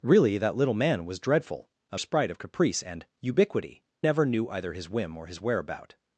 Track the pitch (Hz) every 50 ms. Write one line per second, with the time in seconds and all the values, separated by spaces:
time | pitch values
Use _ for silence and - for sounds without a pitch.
0 | - 120 175 214 151 107 98 101 104 107 78 - 143 131 107 104 127 165 143 90
1 | 85 87 95 90 - 127 143 160 - - 80 67 - _ _ _ _ _ - 95
2 | - _ - 156 131 90 85 _ - 87 - - 175 120 87 - - 92 87 82
3 | - _ _ _ - 127 123 180 202 - - 113 82 69 69 _ _ _ _ _
4 | - 156 147 156 151 131 117 110 117 117 101 95 90 87 82 92 85 82 98 113
5 | 101 80 80 82 82 82 87 82 95 120 120 95 78 78 78 - - _ - _
6 | _ _ _